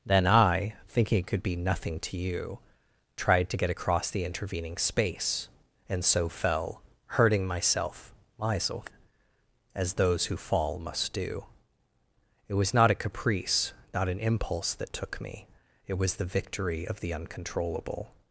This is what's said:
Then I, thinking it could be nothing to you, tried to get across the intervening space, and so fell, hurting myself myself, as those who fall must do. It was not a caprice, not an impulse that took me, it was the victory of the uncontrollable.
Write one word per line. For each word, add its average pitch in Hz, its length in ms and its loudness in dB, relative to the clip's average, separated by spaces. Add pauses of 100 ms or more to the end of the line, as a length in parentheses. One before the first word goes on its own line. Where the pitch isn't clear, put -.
Then 95 200 4
I, 98 480 4 (140)
thinking 110 320 2
it 90 80 -2
could 98 160 -2
be 90 120 -2
nothing 87 460 -2
to - 160 -6
you, 87 420 -4 (560)
tried 92 340 4
to - 80 -2
get 90 120 0
across 87 400 0
the 92 160 -2
intervening 85 520 -6
space, - 720 -2 (380)
and 92 160 -2
so 85 240 4
fell, 85 540 -2 (260)
hurting 107 380 4
myself 90 640 -2 (320)
myself, 107 460 -4 (920)
as 90 180 0
those 90 320 2
who 87 120 -4
fall 80 420 -2
must - 340 -6
do. 92 300 -4 (1040)
It 101 60 -2
was 98 180 2
not 117 160 8
a 101 60 4
caprice, - 760 -2 (220)
not 92 160 0
an 92 100 -2
impulse 107 580 0
that - 180 -8
took - 260 -8
me, - 260 -10 (420)
it 98 100 -2
was 95 180 2
the 95 100 -2
victory 90 640 -2
of - 160 -4
the 85 140 -2
uncontrollable. 85 960 -4 (200)